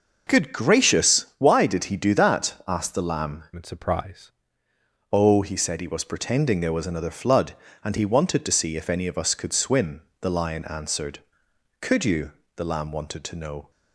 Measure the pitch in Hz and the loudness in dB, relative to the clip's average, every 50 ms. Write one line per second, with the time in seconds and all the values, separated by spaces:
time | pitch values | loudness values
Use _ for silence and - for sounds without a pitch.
0 | _ _ _ _ _ - 269 262 165 - - - 113 143 214 262 254 - - 82 | _ _ _ _ _ 2 4 4 4 2 -6 -2 2 4 4 6 6 4 4 4
1 | - - - - - - _ _ 135 143 202 262 202 123 95 90 - - 101 87 | 4 4 2 2 0 -6 _ _ 6 6 6 6 4 2 0 -2 -2 -4 -6 0
2 | - 101 104 151 190 202 113 - - - - - - - 90 85 - - - 98 | 2 2 4 6 6 4 4 2 -2 -6 -8 -10 -6 -4 -4 -4 -4 -4 -4 -4
3 | 87 85 82 78 78 76 76 82 80 _ - 85 - - - 85 - - 87 85 | -2 -2 -2 -2 -4 -4 -6 -10 -14 _ -16 -16 -14 -14 -14 -8 -2 -2 -2 -2
4 | - 92 95 - - - _ _ _ _ _ _ _ _ _ _ _ _ _ _ | -4 -10 -18 -20 -20 -20 _ _ _ _ _ _ _ _ _ _ _ _ _ _
5 | _ _ - 101 104 104 104 101 98 - 92 87 - - 85 80 87 76 82 80 | _ _ 2 6 6 6 6 6 2 0 -4 -4 -4 -4 -4 -6 -6 -6 -6 -6
6 | - - - - - - 117 139 156 135 101 87 85 82 80 82 80 92 85 82 | -6 -6 -8 -8 -4 -2 0 0 2 2 2 0 0 0 0 -2 -2 -4 -4 -4
7 | 80 82 - - - 120 135 117 85 - - - - - - _ _ 104 104 110 | -4 -6 -8 -4 2 4 4 4 4 0 -8 -18 -20 -20 -20 _ _ -4 -2 0
8 | 107 98 110 135 180 - - 147 - - - - - 82 80 80 - - 87 87 | 0 2 2 2 2 2 0 -2 -2 0 -2 -2 -2 -2 -4 -4 -2 -2 -2 -2
9 | 90 87 80 - - - - - - 85 - - - - 127 135 104 78 73 76 | -2 -4 -4 -4 -4 -4 -4 -4 -6 -4 -4 -4 0 2 2 0 0 -2 -6 -12
10 | _ _ _ _ - 92 87 85 85 82 80 80 78 78 78 78 78 78 - - | _ _ _ _ -4 -2 -2 0 -2 -2 -4 -6 -8 -8 -10 -8 -6 -6 -6 -6
11 | 78 73 73 - _ _ _ _ _ _ _ _ _ _ _ _ - - 262 247 | -6 -8 -10 -12 _ _ _ _ _ _ _ _ _ _ _ _ -2 0 0 0
12 | - 113 85 78 73 71 - _ _ _ _ - 87 82 82 78 76 76 76 78 | 2 0 0 0 -2 -8 -12 _ _ _ _ -8 -6 -4 -4 -4 -4 -4 -6 -8
13 | 76 76 - 80 - - - 85 78 76 73 73 71 _ _ _ _ _ | -8 -8 -12 -12 -12 -12 -12 -10 -10 -10 -10 -12 -14 _ _ _ _ _